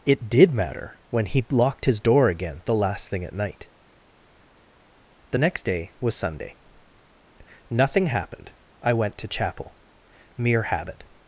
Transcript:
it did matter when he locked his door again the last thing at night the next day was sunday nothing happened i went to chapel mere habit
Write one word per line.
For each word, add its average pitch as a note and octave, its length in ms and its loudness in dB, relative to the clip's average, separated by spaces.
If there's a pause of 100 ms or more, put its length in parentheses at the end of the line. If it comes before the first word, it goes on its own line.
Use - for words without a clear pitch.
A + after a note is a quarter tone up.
it C3+ 240 0
did C3+ 220 8
matter F#2+ 480 -6 (100)
when A2+ 160 0
he C3 260 0
locked B2+ 340 2
his A2+ 140 2
door A#2+ 300 4
again E2+ 360 -6
the A#2 100 0
last G2 340 -2
thing F#2 140 -4
at - 100 -10
night G2 340 -6 (1600)
the C3 60 0
next C3 280 0
day F2 360 -4
was A#2 160 0
sunday D#2+ 420 -6 (1120)
nothing C#3 380 2
happened - 460 -6 (280)
i A#2+ 120 2
went A2 240 0
to - 100 -10
chapel - 480 -6 (600)
mere A#2+ 260 2
habit E2+ 400 -6 (240)